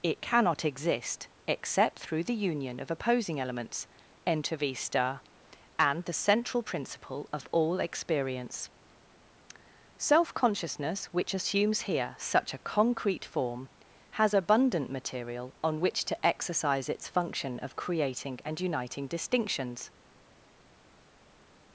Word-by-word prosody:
It 165 -3 0
cannot 195 -10 +3
exist 150 +3 -1 0.2
except - - +2
through 160 +1 -2
the 245 - -1
union 150 - -2
of - - -8
opposing 185 - +1
elements; 125 -3 -4 0.4
enter 160 -2 +1
v 145 -2 0
star 125 +1 0 0.6
and 155 +5 +4
the 175 - -4
central 235 +7 +3
principle - - -7
of - - -6
all 165 +2 +3
experience, 135 -7 -2 1.3
self 325 +3 +5
consciousness, 185 - 0
which 180 +2 0
assumes 205 +3 +2
here - - -1
such - - +1
a - - -7
concrete 215 -3 +1
form, 125 +1 -3 0.4
has 215 -3 +3
abundant 205 - +4
material 125 -1 -6
on 155 -1 +1
which 185 - +2
to - - -2
exercise 145 -6 +2
its - - -4
function 155 -8 -2
of - - -9
creating 140 -6 -2
and 155 +2 -5
uniting 140 -6 -3
distinctions. 170 - -1
160 Hz, 120 wpm, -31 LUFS, 135-200 Hz, 1.3 s, self